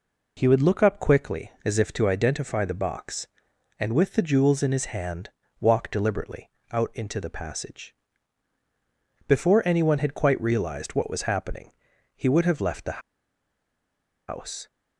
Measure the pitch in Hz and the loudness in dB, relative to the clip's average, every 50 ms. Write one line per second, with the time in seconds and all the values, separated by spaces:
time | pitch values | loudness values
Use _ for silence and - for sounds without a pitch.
0 | _ _ _ _ _ _ _ - 135 127 131 131 139 170 196 - 214 202 - - | _ _ _ _ _ _ _ 0 4 4 4 6 6 2 4 4 4 2 2 2
1 | - - 143 139 - - 98 80 - - _ _ _ 107 104 110 104 - - - | 2 4 4 4 2 -2 -8 -8 -8 -12 _ _ _ -2 2 2 0 0 2 0
2 | 113 98 95 98 113 123 143 - 139 - - 110 101 90 87 98 95 87 - - | 2 2 2 2 2 0 0 -2 -6 -4 -2 -4 -2 -2 -2 -4 -4 -4 -4 -8
3 | - - - - - _ _ _ _ _ _ _ _ _ _ _ 107 110 113 143 | -12 -12 -12 -12 -14 _ _ _ _ _ _ _ _ _ _ _ -4 0 2 2
4 | 196 - - - 175 156 143 135 135 143 143 139 143 131 135 131 - - - 101 | 2 2 2 -2 0 4 4 4 6 4 4 2 0 0 0 -2 -4 -4 -6 -6
5 | 87 90 85 85 104 - _ _ _ _ _ _ - 113 113 110 - - - 104 | -6 -6 -6 -8 -10 -14 _ _ _ _ _ _ 4 4 4 4 0 -4 -4 0
6 | 101 107 101 - - - - - - _ _ _ _ _ - 117 117 - _ - | 0 0 0 -2 -6 -8 -10 -14 -14 _ _ _ _ _ -2 -2 -2 -2 _ -8
7 | 110 101 - 107 90 82 - - 85 78 - - - - - - - - _ _ | -10 -6 -6 -8 -8 -6 -8 -8 -10 -10 -10 -10 -12 -12 -16 -18 -20 -20 _ _
8 | _ _ _ _ _ _ _ _ _ _ _ _ _ _ _ _ _ _ _ _ | _ _ _ _ _ _ _ _ _ _ _ _ _ _ _ _ _ _ _ _
9 | _ _ _ _ _ - 143 - - 170 196 220 - 175 170 170 160 156 151 139 | _ _ _ _ _ 0 0 2 4 4 4 4 4 2 0 2 2 2 0 0
10 | 151 143 - - - 143 139 - - 117 117 113 92 80 73 71 76 - - 139 | -2 -4 -2 0 0 0 0 0 0 0 0 0 -2 -4 -6 -10 -12 -4 -4 -4
11 | - - - - - - 104 95 - - - - - - _ _ _ _ _ _ | -4 -2 -6 -6 -4 -2 -2 -2 -4 -6 -10 -10 -12 -18 _ _ _ _ _ _
12 | _ _ _ _ - 127 135 165 165 175 160 - 101 90 - - - - - - | _ _ _ _ -2 0 2 2 2 0 -2 0 -2 -4 -4 -4 -10 -10 -10 -10
13 | - _ _ _ _ _ _ _ _ _ _ _ _ _ _ _ _ _ _ _ | -16 _ _ _ _ _ _ _ _ _ _ _ _ _ _ _ _ _ _ _
14 | _ _ _ _ _ - - - - - - - - _ _ _ _ _ _ | _ _ _ _ _ -12 -12 -12 -12 -14 -14 -16 -16 _ _ _ _ _ _